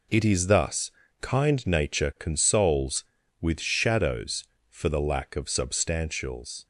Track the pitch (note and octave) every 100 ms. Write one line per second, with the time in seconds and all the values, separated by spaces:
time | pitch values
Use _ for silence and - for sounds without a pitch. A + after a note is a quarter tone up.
0 | _ G#2+ G#2+ F#2 F2+ G2+ C#2 - - _
1 | _ _ - C3 D3 C#3 - E2 D2 -
2 | C#2+ - - D2+ - A2 F#2+ C#2+ C2+ -
3 | _ _ _ _ E2 D#2+ - - A#2+ A2+
4 | D#2 A#1 - - - _ _ - D#2+ D2+
5 | D2 C#2 - - C#2 - C2+ - - E2
6 | D#2 - C2 A#1+ - -